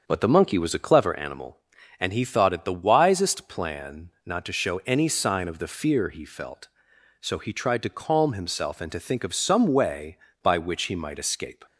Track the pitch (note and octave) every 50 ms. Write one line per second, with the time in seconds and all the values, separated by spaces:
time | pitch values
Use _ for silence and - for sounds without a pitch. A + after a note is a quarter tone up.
0 | _ _ E2 D#2+ - G#2 C#3 F#3+ G3 - - F2+ E2 E2 - D#2+ - - E3 C#3+
1 | - F2+ D#2 C2+ D2 C#2+ C#2 C2+ C2 B1+ - _ _ _ _ _ - - - _
2 | F2+ F#2 G2 A#2+ B2+ - - A2+ G2 F#2+ F2+ E2+ - G2 F#2 F2+ F2 G#2 A2+ C#3
3 | E3 F#3+ G3 F3 G3 F3+ - - - - - - F2+ D#2+ D2+ D2 C#2+ C#2 C#2+ D#2
4 | E2+ E2+ _ _ _ F#2 F2 F2 - - F2 - - F#2+ F2 F#2+ - - B2+ C#3+
5 | D#3+ D#3 - - - A2+ G2 F#2 F2+ E2+ E2 D#2+ E2+ D#2+ - - - D#3 D3+ B2
6 | F#2+ D#2+ D2+ D#2 D2+ - - - C#2+ B1 C2 _ - _ _ _ _ _ _ _
7 | _ _ _ _ - - F#2+ F2+ - G#2+ G2+ - - C3 A#2+ A#2 - G#2+ _ -
8 | - - D#3 D#3 D#3 D3+ A2+ G2 F2 E2 - - E2 D2+ - - F2 D#2+ - F2
9 | - - C3 A#2+ - F#2 - - - - F3+ A#3 A#3+ F3 C3 C3+ A#2+ E2 C#2+ D2
10 | D2+ D#2 - _ - _ _ _ _ F#2+ F2 E2+ E2 F2 E2+ - - - G2+ F2
11 | D#2 D2+ D2 - C#2+ - - - - B1+ - _ - _ _